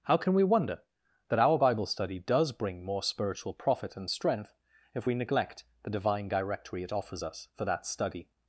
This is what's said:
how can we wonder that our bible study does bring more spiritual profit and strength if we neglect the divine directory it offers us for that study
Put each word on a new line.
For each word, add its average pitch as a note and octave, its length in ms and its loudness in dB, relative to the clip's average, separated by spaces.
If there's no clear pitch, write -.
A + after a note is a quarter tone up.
how D#3 140 2
can F#3 160 2
we F#3+ 100 6
wonder F#3 380 2
that A2 100 2
our C#3+ 180 6
bible B2 280 4
study F#2 340 -4
does C3 320 2
bring F#2 320 -4
more G2 200 -4
spiritual G2 500 -4
profit - 420 -2
and F#2+ 160 -8
strength A#2 440 -2
if B2 140 -2
we B2 100 2
neglect B2 500 -2
the - 80 -6
divine G#2 380 0
directory F#2+ 540 -2
it F2+ 100 -6
offers G2 320 -6
us - 320 -10
for A2 100 -4
that F2+ 200 -2
study - 440 -4